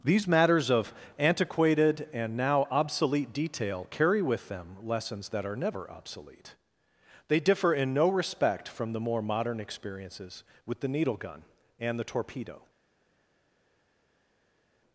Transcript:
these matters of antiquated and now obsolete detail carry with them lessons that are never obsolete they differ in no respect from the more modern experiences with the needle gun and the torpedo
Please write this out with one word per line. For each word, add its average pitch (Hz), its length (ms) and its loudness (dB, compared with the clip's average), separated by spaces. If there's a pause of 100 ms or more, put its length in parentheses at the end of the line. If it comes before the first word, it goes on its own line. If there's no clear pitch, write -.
these 190 240 4
matters 165 440 6
of 113 220 2 (260)
antiquated 156 920 2
and 113 240 -4
now 139 360 2
obsolete 143 640 0
detail 101 580 -4
carry 190 300 2
with 123 260 0
them 90 340 -12
lessons 110 480 -6
that 101 160 -4
are 101 100 -6
never 127 360 -6
obsolete - 640 -16 (720)
they 151 120 2
differ 190 320 4
in 135 220 2
no 151 160 6
respect 147 580 0
from 113 260 -6
the 113 60 -4
more 117 220 0
modern 113 380 -2
experiences 98 840 -12 (220)
with 117 140 -4
the 139 80 -4
needle 135 300 0
gun 78 260 -12 (360)
and 117 200 -4
the 117 40 -4
torpedo 113 640 -6 (2250)